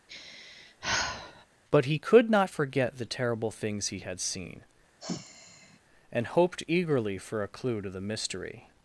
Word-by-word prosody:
But 150 -2 +6
he 155 +2 0
could 225 - +8
not 200 -3 +5
forget 135 -6 -1
the 115 - -6
terrible 115 -2 -2
things 105 -1 -4
he 95 -2 -4
had 90 -1 -9
seen, 90 -2 -4 1.5
and 120 0 -1
hoped 175 +1 +2
eagerly 145 - +1
for 105 +2 -5
a - - -6
clue 115 -5 -4
to 100 - -8
the 95 0 -10
mystery. 105 +3 -6
120 Hz, 135 wpm, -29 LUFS, 100-150 Hz, 1.5 s, could